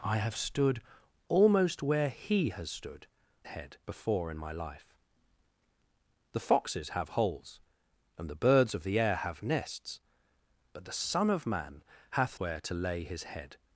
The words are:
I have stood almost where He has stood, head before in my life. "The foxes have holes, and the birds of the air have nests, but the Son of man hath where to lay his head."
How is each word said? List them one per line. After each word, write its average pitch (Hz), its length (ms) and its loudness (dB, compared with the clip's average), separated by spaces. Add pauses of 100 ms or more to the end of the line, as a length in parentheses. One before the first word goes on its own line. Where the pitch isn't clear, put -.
I 107 140 2
have 110 180 0
stood 135 460 0 (460)
almost 190 560 6
where 147 260 2
He 180 400 0
has 87 200 -6
stood, - 380 -12 (380)
head - 360 -12
before 95 480 -2
in 78 80 -6
my 78 140 -6
life. 80 420 -10 (1400)
"The 113 80 0
foxes - 500 0
have 87 200 -4
holes, 95 500 -2 (580)
and 82 120 -6
the 78 60 -8
birds 127 380 4
of 82 100 -6
the 98 160 0
air 107 160 2
have - 260 -6
nests, - 580 -4 (760)
but 92 100 -14
the - 80 -12
Son 208 380 2
of 185 160 0
man 76 380 -2 (280)
hath - 280 0
where 82 220 -2
to - 140 -4
lay 87 280 -2
his 85 220 -8
head." 73 320 -12 (180)